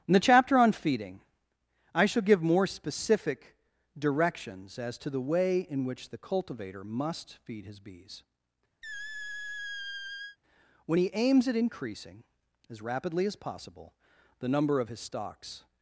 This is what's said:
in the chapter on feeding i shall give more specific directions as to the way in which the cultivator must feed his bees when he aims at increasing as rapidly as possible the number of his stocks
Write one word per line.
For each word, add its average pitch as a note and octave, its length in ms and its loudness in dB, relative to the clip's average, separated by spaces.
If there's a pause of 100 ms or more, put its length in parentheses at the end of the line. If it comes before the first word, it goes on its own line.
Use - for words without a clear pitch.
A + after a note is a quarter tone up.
in E3+ 60 4
the G3 60 8
chapter B3+ 380 6
on A#3 140 8
feeding G#2 500 -4 (720)
i F#3 140 6
shall A3+ 160 0
give F#3+ 180 6
more E3+ 240 6
specific - 880 -2 (420)
directions C#3 800 -2
as A#2+ 180 -6
to - 140 -8
the C3+ 100 -2
way F3+ 380 0
in C#3 260 -4
which B2+ 240 -6
the A2+ 80 -12
cultivator A2 680 -6
must B2+ 600 -8
feed G#2+ 220 -12
his G2+ 140 -16
bees F#2+ 440 -18 (2750)
when E3 120 0
he F#3+ 160 0
aims B3+ 340 4
at A#3+ 80 -2
increasing A2 680 -4 (440)
as A2 140 -14
rapidly D#3 440 -2
as G#3 100 -4
possible F2+ 580 -12 (460)
the B2 80 -4
number C#3+ 320 2
of A#2 100 -4
his A2+ 100 -12
stocks - 680 -12 (160)